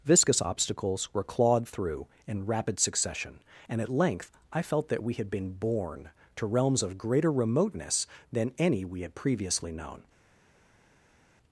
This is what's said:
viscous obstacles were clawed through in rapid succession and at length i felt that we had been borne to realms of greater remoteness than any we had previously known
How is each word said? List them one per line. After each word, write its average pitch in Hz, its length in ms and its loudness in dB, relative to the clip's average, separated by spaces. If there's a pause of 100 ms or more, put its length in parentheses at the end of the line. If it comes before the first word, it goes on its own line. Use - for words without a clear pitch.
viscous 143 380 6
obstacles 95 720 -2
were 101 100 0
clawed 117 440 4
through 78 400 -4 (200)
in 101 180 -4
rapid 110 340 -2
succession - 640 -2 (260)
and 113 140 -2
at 110 80 -4
length 131 480 0 (160)
i 165 100 0
felt 151 260 -2
that 117 140 0
we 113 120 -2
had 101 160 -4
been 95 240 -4
borne 92 560 -4 (260)
to 117 100 -4
realms 127 360 2
of 95 160 -4
greater 139 340 2
remoteness 123 720 0 (260)
than 117 260 0
any 143 260 2
we 90 180 -6
had 85 120 -8
previously 101 580 -2
known 76 320 -10 (1500)